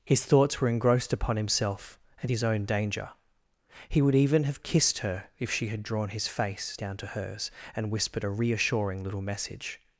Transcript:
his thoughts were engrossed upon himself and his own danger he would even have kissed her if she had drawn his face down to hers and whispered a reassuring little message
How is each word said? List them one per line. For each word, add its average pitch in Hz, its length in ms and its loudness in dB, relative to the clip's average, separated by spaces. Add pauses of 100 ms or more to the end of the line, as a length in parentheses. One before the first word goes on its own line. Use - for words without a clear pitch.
his - 220 4
thoughts 143 340 6
were 127 80 2
engrossed 120 460 2
upon 113 240 0
himself 107 600 -2 (220)
and 123 100 -2
his 117 140 0
own 107 220 2
danger 104 440 -2 (800)
he 147 140 4
would 139 140 4
even 139 280 6
have 139 180 -2
kissed - 380 2
her 98 260 -4 (120)
if 120 120 -6
she - 180 -2
had 107 140 -6
drawn 107 280 -2
his 104 180 -6
face - 480 -4
down 98 220 -6
to - 80 -10
hers 98 460 -8 (260)
and 110 140 -2
whispered 107 340 -2
a 101 60 -2
reassuring 104 760 0
little 98 180 -6
message - 580 -8 (200)